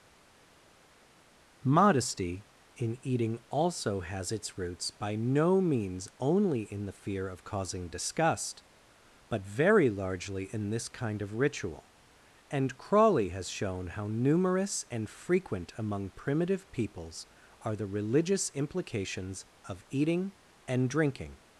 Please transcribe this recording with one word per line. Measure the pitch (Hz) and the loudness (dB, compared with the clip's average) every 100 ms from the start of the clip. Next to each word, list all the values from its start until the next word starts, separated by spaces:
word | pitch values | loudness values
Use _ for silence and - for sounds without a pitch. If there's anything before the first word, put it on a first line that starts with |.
| _ - - - - - - - - - - - - - - - | _ -20 -20 -20 -20 -20 -20 -20 -20 -20 -20 -20 -20 -20 -20 -4
Modesty | 131 156 208 143 - - 87 92 - - - | 4 8 8 6 0 -2 -4 -4 -12 -20 -20
in | - 113 117 | -4 -4 -4
eating, | 135 123 113 117 - | -2 0 0 -2 -4
also, | 135 175 - - 98 | 0 0 0 -2 -2
has | 85 98 90 | -4 -6 -4
its | 110 - - | -6 -6 -6
roots | 87 90 - | -6 -6 -8
by | - 104 107 | -6 -4 -2
no | 120 139 165 190 | 2 4 6 4
means | 180 131 98 92 95 - | 4 2 0 -6 -10 -2
only | 131 185 202 127 | 2 4 4 2
in | 101 101 | -2 -6
the | 101 | -6
fear | - - 98 95 | -6 -4 -4 -4
of | 90 | -8
causing | - 101 92 95 87 | -6 -4 -4 -6 -8
disgust, | 87 - - 160 113 - - - - - - - - - | -6 -6 0 0 0 -4 -10 -20 -20 -20 -20 -20 -20 -6
but | 113 | -6
very | 95 107 170 220 131 | -4 2 6 8 6
largely | 98 95 92 101 98 95 | 4 -2 -4 -4 -6 -4
in | 110 101 | -4 -2
this | 113 - | -2 -6
kind | - 117 104 | -6 -4 -4
of | 101 | -4
ritual, | 110 139 - 90 73 - - - - - - _ | 0 0 0 -8 -8 -16 -20 -20 -20 -20 -20 _
and | 143 135 131 | -2 -2 -4
Crawley | - 208 226 160 95 | 2 6 8 6 2
has | 95 87 | -2 -6
shown | - 98 92 90 | -4 -4 -2 -6
how | 107 104 | -6 -4
numerous | 113 131 165 185 185 196 - - | 2 4 4 4 2 0 -4 -6
and | 117 107 | -6 -6
frequent | - - 180 - 98 85 - | -10 0 0 0 -6 -6 -6
among | 107 101 98 | -4 -4 -6
primitive | - - 147 175 190 - | -6 -2 0 0 -2 -4
peoples | - 104 - 82 - - - - - | -4 -4 -4 -12 -12 -16 -20 -20 -8
are | 113 | -6
the | 104 104 | -4 -4
religious | 101 107 131 165 196 - | -2 2 2 2 0 -2
implications | 139 147 180 165 110 95 - 95 92 - - - | -4 -4 -4 -4 -4 -4 -6 -8 -8 -14 -20 -12
of | 92 - | -12 -6
eating | 135 151 170 190 - _ - - | 0 0 0 -2 -8 _ -18 -4
and | 127 127 | 0 2
drinking. | 139 147 127 73 69 - | 2 0 0 -12 -14 -20